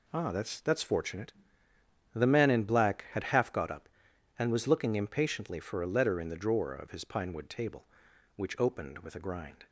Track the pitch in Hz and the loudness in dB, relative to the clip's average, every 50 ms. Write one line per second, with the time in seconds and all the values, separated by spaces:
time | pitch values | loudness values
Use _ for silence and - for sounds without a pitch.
0 | _ _ - 165 170 127 85 95 110 - - - _ - 160 - - - 107 82 | _ _ -4 -2 -2 0 -2 -2 -2 -4 -8 -4 _ 0 0 0 2 0 0 0
1 | - - - 92 98 - _ - _ _ _ _ _ _ _ _ _ _ _ _ | 0 -2 -8 -8 -10 -12 _ -20 _ _ _ _ _ _ _ _ _ _ _ _
2 | _ _ _ 113 120 127 143 151 143 139 127 117 104 98 117 117 110 101 98 - | _ _ _ 2 4 6 8 8 8 6 6 4 2 4 4 4 6 4 2 -2
3 | - - - 110 - - - 131 117 - - 101 85 82 78 73 _ _ _ _ | -10 -6 -6 -6 -4 4 4 4 2 4 -2 -4 -4 -4 -6 -12 _ _ _ _
4 | _ _ _ _ _ _ _ - 117 120 113 117 - 127 156 151 - 117 107 104 | _ _ _ _ _ _ _ -2 0 0 0 0 4 2 2 2 2 -2 0 0
5 | 101 101 - - 156 151 - - - - 90 78 - - - 92 87 90 95 123 | -2 -2 -2 -2 -2 0 -2 -8 -8 -8 -8 -10 -8 -6 -4 -4 -2 0 0 2
6 | 131 113 92 85 82 82 85 82 95 110 113 110 82 67 67 71 76 - - 80 | 2 2 0 0 -4 -6 -8 -4 -2 0 0 0 0 -4 -6 -10 -12 -12 -12 -14
7 | - _ - 110 90 90 85 78 73 - - - 117 107 - - _ _ _ - | -12 _ -4 -4 -4 -4 -6 -8 -10 -10 -8 -6 -6 -6 -8 -12 _ _ _ -20
8 | _ _ _ _ _ _ _ - 101 - - - 123 123 123 - 78 67 67 - | _ _ _ _ _ _ _ -6 -6 -6 0 0 0 0 0 -2 -12 -12 -12 -14
9 | - 80 - - 87 95 90 87 80 71 69 _ - _ | -14 -12 -12 -8 -6 -6 -6 -6 -8 -12 -16 _ -20 _